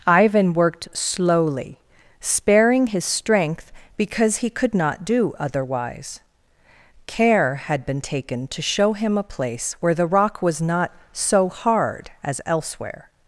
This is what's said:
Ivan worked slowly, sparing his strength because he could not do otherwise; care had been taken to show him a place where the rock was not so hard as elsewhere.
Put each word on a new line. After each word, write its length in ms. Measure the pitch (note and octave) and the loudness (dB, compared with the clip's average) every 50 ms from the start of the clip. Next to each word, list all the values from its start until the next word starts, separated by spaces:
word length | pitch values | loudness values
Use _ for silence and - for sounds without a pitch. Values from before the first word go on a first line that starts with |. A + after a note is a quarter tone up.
| _ | _
Ivan 460 | F#3 E3+ F3+ G#3 A3 G3+ G#3+ F#3+ F3+ E3 | 4 6 6 6 6 4 4 4 4 4
worked 360 | E3+ E3+ E3+ D#3+ - - - - | 4 2 2 2 -2 -16 -12 -8
slowly, 840 | - - - - - F3+ F3 E3+ E3+ E3 D#3 C#3 B2+ - - C3 _ _ _ _ _ _ _ _ _ | -6 -6 -4 -2 0 2 2 4 2 2 0 -2 -4 -8 -10 -16 _ _ _ _ _ _ _ _ _
sparing 680 | - - - - - - G3+ G#3+ A3 A#3 B3+ C4 C4 | -6 -4 -4 0 2 4 6 6 6 6 4 2 2
his 200 | A3+ G#3 F3+ - | 0 0 -2 -2
strength 640 | - - - - - A3 G3+ E3+ D3 D#3+ - - - - - - _ - | -4 -6 -4 0 2 2 2 2 0 -4 -8 -10 -20 -20 -20 -20 _ -4
because 400 | - G#3+ - - - A#3 A3 G#3+ | -4 -4 -4 2 2 2 2 2
he 120 | - - A3 | 0 -4 -4
could 260 | _ - C4 A#3 - | _ 0 -2 0 2
not 300 | F#3 D#3+ D3 - - F3 | 2 0 0 -2 -4 -4
do 280 | - A#3 B3 A3 D3+ - - | 0 0 2 2 0 -2 -4
otherwise; 840 | D3+ C#3 C3 C#3 C3+ B2+ C3 B2+ A#2+ A#2+ - - C3+ - - - _ _ _ _ _ _ _ _ _ _ _ _ _ _ _ - _ | -6 -4 -4 -4 -4 -2 -4 -4 -4 -6 -10 -12 -14 -16 -16 -18 _ _ _ _ _ _ _ _ _ _ _ _ _ _ _ -20 _
care 480 | - - - A3+ A#3 A3 G3+ D#3 B2+ C#3 | -12 -2 2 2 4 4 4 2 0 -2
had 300 | C#3 - - D3+ C#3 C3 | -4 -4 -4 -4 -4 -2
been 160 | - C3+ C#3 | -4 -6 -6
taken 460 | - - D3+ C#3 C3 - C3 A#2+ C3 - | -6 -6 -6 -6 -6 -6 -8 -8 -6 -8
to 140 | - - | -8 -6
show 300 | D#3 - - - G3+ G#3 | -6 -4 0 2 2 2
him 240 | A3 G3+ A3 G#3+ G#3 | 2 0 -2 0 0
a 60 | G3+ | -2
place 520 | G3 - - - C3+ A#2+ A#2 B2 - - - - | -4 -6 -6 -6 -6 -6 -6 -6 -8 -10 -8 -2
where 140 | - E3+ E3+ | 0 0 2
the 120 | D#3+ F3 | 2 0
rock 340 | E3 F#3 G3 G3+ G#3+ - - | 2 4 2 2 2 -2 0
was 200 | F#3+ F3 D#3 D3 | -2 -2 0 0
not 300 | D#3+ E3 E3+ F3 E3+ - - - - _ | -2 -2 0 -2 -2 -4 -6 -18 -20 _
so 360 | _ - - - A3 G3 F#3+ F3+ | _ -6 -2 2 2 2 2 2
hard 600 | - - - A#3+ A3+ G#3+ D3+ A2+ - - - - - _ | -4 -2 0 0 2 2 0 0 -4 -8 -14 -18 -18 _
as 180 | - D3 C#3 - - | -6 -6 -6 -6 -4
elsewhere. 640 | - E3+ D#3+ D3+ - - - A2 G#2+ - - - _ _ _ _ | -2 -2 -2 -2 -6 -10 -10 -10 -10 -10 -14 -18 _ _ _ _